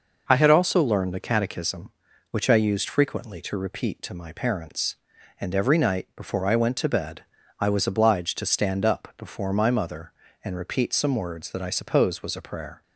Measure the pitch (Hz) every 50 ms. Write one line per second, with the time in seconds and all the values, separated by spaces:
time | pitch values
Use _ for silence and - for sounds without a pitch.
0 | _ _ _ _ _ - 127 135 156 151 151 170 180 - - 185 151 120 107 98
1 | 92 92 92 95 - - 117 107 104 - - - 85 - - 87 92 - _ _
2 | _ _ _ _ _ _ - 107 - - 117 110 110 104 101 98 - - - -
3 | 143 - - 101 - 110 98 85 - - - 95 95 92 - - - 107 - _
4 | - - 104 87 85 82 82 - - 123 104 85 80 71 - - - - - _
5 | _ _ _ _ - - _ _ 85 90 92 95 101 123 156 170 139 101 92 92
6 | - _ _ - - - - 95 92 95 110 117 117 117 127 - - 147 127 98
7 | 78 78 82 - - _ _ _ _ _ _ _ 104 104 101 101 - 98 95 107
8 | 110 113 104 90 85 - - - 101 - - - 107 95 95 98 98 110 101 -
9 | - - - - 101 92 - - 101 95 95 104 107 120 127 113 90 82 85 80
10 | 80 - _ _ _ - _ _ _ 101 92 90 90 - - 135 123 - - -
11 | - 143 135 110 92 87 82 82 - - - 95 92 90 - - - - - 147
12 | 120 95 87 - - 85 - - - - - 82 78 73 78 _ _ _ _